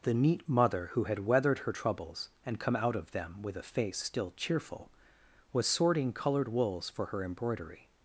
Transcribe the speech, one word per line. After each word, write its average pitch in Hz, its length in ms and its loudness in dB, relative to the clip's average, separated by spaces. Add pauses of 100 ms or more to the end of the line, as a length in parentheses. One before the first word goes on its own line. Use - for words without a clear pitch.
The 117 120 2
neat 151 340 4
mother 120 440 4
who 117 100 2
had 101 240 -2
weathered 131 320 4
her 110 140 -4
troubles, 85 580 -4 (160)
and 113 140 -4
come 120 160 0
out 113 200 0
of 92 160 -6
them 87 300 -6
with 101 160 -6
a 90 60 -10
face 107 340 -4
still 98 400 -4
cheerful, - 540 -4 (640)
was 120 140 2
sorting 165 460 2
colored 139 380 0
wools 110 400 0
for - 180 -4
her 98 160 -4
embroidery. 92 640 -6 (160)